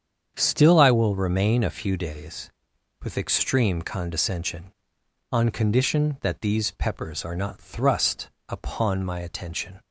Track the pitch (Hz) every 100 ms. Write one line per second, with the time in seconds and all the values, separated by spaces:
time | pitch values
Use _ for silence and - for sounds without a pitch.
0 | _ _ _ - - - 151 170 135 120
1 | 110 95 92 92 104 120 95 - 98 92
2 | 82 76 78 - - _ _ _ _ _
3 | 110 - 87 - - 131 110 85 - 98
4 | 87 85 - 90 85 87 90 _ _ _
5 | _ _ _ 120 117 - 107 117 131 151
6 | 151 139 95 82 104 110 104 - 110 -
7 | 80 80 87 87 101 - - - 135 147
8 | - - - _ - - - - 110 95
9 | 92 87 87 - 87 82 - 92 _